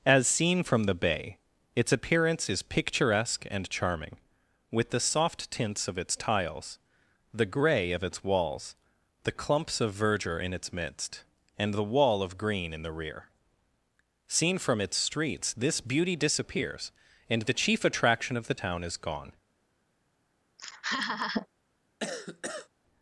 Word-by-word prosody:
As 135 -2 +8
seen 175 +2 +5
from 120 -8 +2
the 100 -2 +2
bay, 85 - -1 0.4
its - - +2
appearance 165 -3 +3
is 95 -3 0
picturesque 110 +2 +1
and 95 -3 -4
charming, 85 -4 -3 0.5
with 115 +1 +1
the 125 - 0
soft 155 +6 +1
tints 105 -6 -2
of 100 -2 -4
its 85 - 0
tiles, - - -2 0.5
the 115 +1 +1
grey 140 - +2
of 90 +1 -2
its 90 -1 -5
walls, 95 -1 -1 0.5
the - - +1
clumps 150 +2 0
of 115 -5 0
verdure 105 -5 0
in 90 +1 -4
its 90 - -7
midst, - - -6 0.3
and 105 0 -1
the 105 - 0
wall 105 -3 +4
of 90 -1 -8
green 100 -6 -2
in 80 0 -9
the 80 -1 -7
rear. 80 -1 -9 1.0
Seen 180 +4 +3
from 120 -10 +1
its 95 - -1
streets - - 0
this 145 +8 0
beauty 165 +9 +1
disappears, 150 -2 -1 0.4
and 115 0 +1
the 125 +4 +1
chief 210 - +3
attraction 125 -6 +3
of 115 - -8
the - - 0
town 85 -1 -4
is 85 - -5
gone. - - -8
110 Hz, 140 wpm, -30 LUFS, 95-140 Hz, 1.0 s, As